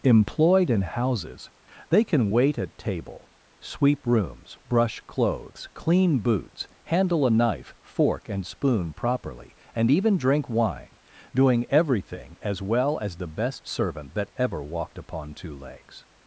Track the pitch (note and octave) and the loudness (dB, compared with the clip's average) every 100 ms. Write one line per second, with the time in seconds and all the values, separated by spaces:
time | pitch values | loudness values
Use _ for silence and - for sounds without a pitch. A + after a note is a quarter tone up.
0 | C3+ A2+ G#2 - E3 F#3+ E3 A2 F2+ B2 | 8 6 6 2 4 4 4 0 0 -2
1 | B2+ A#2 C2+ B1+ - _ _ - - F#3 | -2 -2 -6 -14 -20 _ _ -20 0 0
2 | A#3 D3 G#2 A2+ C#3 C#3 F2+ - A#2 F2+ | 2 2 2 2 2 0 -6 -6 -6 -6
3 | D#2 F#2+ - _ _ _ - - C#3+ D3 | -8 -16 -20 _ _ _ -16 0 2 2
4 | A#2+ A#2 D#2+ A#1 - - - A#2+ A#2 - | 2 2 2 -8 -20 -20 0 2 2 -4
5 | - - A2 C#2 A1+ - - - - F3+ | -10 0 0 0 -8 -18 -18 -6 0 2
6 | F#3 C#3 G#2+ G#2 A1 - - _ - E3+ | 4 2 2 0 -2 -16 -18 _ -2 0
7 | F#3+ E3 C3 A2+ A#2 C#2+ - - - - | 2 2 2 4 2 -2 -8 -20 -10 0
8 | C#3 D2+ - G2 F2+ - C#3 A#2 E2+ - | 0 0 -6 -6 -6 -2 0 0 -2 -4
9 | A#2+ B2 D#2 B1 - _ - A#2 A#2 D#3 | -4 -2 -6 -12 -16 _ -10 0 2 4
10 | G#3+ F#3+ B2+ D3 C3+ A2+ A2 B1+ - _ | 2 2 2 0 0 0 0 -4 -14 _
11 | _ - - B2+ C3+ A#2+ A#2+ C#3+ D#3+ A2+ | _ -20 -4 2 4 2 2 2 2 0
12 | - - C#2 D#2 G#2 G2 G2 A#2 C#3 D3+ | -2 -12 -14 -8 -6 -4 -2 0 0 -2
13 | G#2 E2+ F2 D#2+ A#2+ - - - G2 D#2 | -6 -6 -8 -4 -4 -6 -10 -2 -2 -4
14 | C#2+ F2 G2+ - B2 E2+ D2 E2+ E2 E2+ | -6 -6 -6 -4 -4 -4 -6 -6 -6 -10
15 | - D#2+ D2 D2 E2 C#2+ C2+ C2 - - | -10 -10 -8 -10 -12 -10 -14 -16 -20 -20
16 | _ _ | _ _